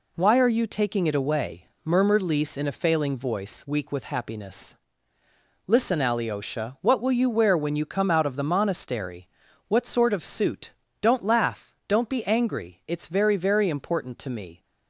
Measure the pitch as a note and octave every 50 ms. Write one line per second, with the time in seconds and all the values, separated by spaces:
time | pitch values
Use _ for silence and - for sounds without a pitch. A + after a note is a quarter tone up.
0 | _ _ _ D#3+ F3 G3+ A#3 C4 B3+ B3 A3 A3+ A#3 A3 - - G#3+ G#3 - G3+
1 | F3 D#3+ C#3+ C#3+ C3 C#3+ D3+ D3 A2+ F2 F2 F2 _ _ _ _ _ D#3 E3+ F3+
2 | G3 G3+ G#3 G#3+ F#3+ E3+ D#3 D3 D3+ - - C3+ D3+ C#3+ C3 - - E3 D#3+ D#3
3 | D3 C#3+ C#3 B2 C3 B2+ A2+ G2+ G2 - - - - C#3+ D3 D3+ C#3 - C#3+ C3+
4 | - - C#3 B2+ - - A#2 G#2+ G2+ F#2+ G2 - - - - _ _ _ _ _
5 | _ _ _ _ _ _ _ _ _ _ _ _ _ - G#3 C4 - - F3 D#3
6 | C3+ B2 A#2+ A#2+ A#2 A2+ G#2 G#2 G2+ - - A#2+ A2 A#2+ C3 _ - G#3 B3+ G3+
7 | G#3+ C4 C4 A#3+ B3+ B3+ A3 A3 A3+ G#3 F#3 D#3 D3 D3 D3 D3 D3+ _ - F#3+
8 | G3 F#3+ E3+ D#3+ D#3 C#3+ B2+ C3+ C#3 D3+ E3+ F#3+ G#3+ G#3 F3+ - - - B2+ A2
9 | F#2+ F#2 F2+ F2+ - _ _ _ _ _ _ _ _ _ G3 A#3+ - - - A#3+
10 | A#3+ A#3+ G#3+ F3 - - - - G#3+ D#3 G#2 _ - - _ _ _ _ _ _
11 | - A3 B3+ B3 - G#3 A3+ A#3 F#3 B2 G#2 - - _ _ _ _ - G3 A3
12 | A#3+ _ C4 B3+ - G3 G#3+ A#3+ A#3+ G#3+ D3+ A2+ F2 F2+ - _ _ - E3+ -
13 | - - D#3+ G3 G#3 G#3+ G#3 F3+ E3 G3 G3+ G#3+ G#3+ F3+ D3 C#3 - - E3+ D#3+
14 | - B2+ A#2+ - - C#3 B2 A2 G2 E2+ E2+ _ _ _ _ _ _